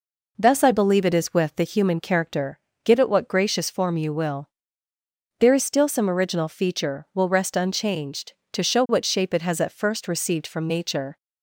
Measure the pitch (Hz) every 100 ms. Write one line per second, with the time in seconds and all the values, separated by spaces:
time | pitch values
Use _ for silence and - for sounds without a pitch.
0 | _ _ _ - 220 269 269 220 196 202
1 | 185 170 160 175 156 - 170 214 196 165
2 | - 175 165 156 139 139 _ _ - 240
3 | 262 196 - 185 202 - 165 - 185 165
4 | 156 151 156 139 147 _ _ _ _ _
5 | _ _ _ _ 233 269 - 277 294 -
6 | 202 180 185 175 160 - 185 - 151 139
7 | - 190 185 190 185 185 185 180 214 175
8 | 143 - - _ _ - 175 233 254 220
9 | - 202 185 170 175 165 165 - 208 220
10 | - 170 - 165 - 165 160 165 170 147
11 | 135 - _ _